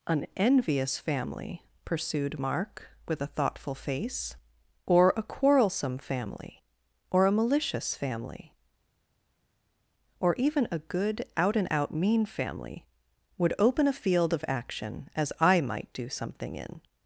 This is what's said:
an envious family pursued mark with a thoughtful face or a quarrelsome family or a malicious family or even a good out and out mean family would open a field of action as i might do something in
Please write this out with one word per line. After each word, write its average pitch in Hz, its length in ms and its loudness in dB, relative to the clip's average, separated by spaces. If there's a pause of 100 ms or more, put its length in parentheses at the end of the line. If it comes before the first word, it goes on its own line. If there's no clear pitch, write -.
an 156 180 0 (100)
envious 190 600 2
family - 640 -4 (220)
pursued 151 540 -4
mark 135 480 -4 (200)
with 156 140 -2
a 143 60 -2
thoughtful - 480 -2
face 147 600 -6 (520)
or 180 280 8
a 214 80 -4
quarrelsome 202 760 2
family - 640 -8 (480)
or 185 160 4
a 196 40 4
malicious 233 640 0
family 120 600 -6 (1600)
or 180 160 2
even 277 340 0
a 165 100 -2
good 208 460 -4 (100)
out 190 200 0
and 202 160 2
out 147 220 -2
mean 214 320 2
family 85 600 -8 (520)
would 175 200 2
open 262 300 4
a 277 60 2
field 175 400 2
of 156 140 -2
action 120 680 -6
as 156 240 -2
i 180 220 6
might 110 320 -6
do 120 160 -8
something - 460 -8
in - 260 -12 (240)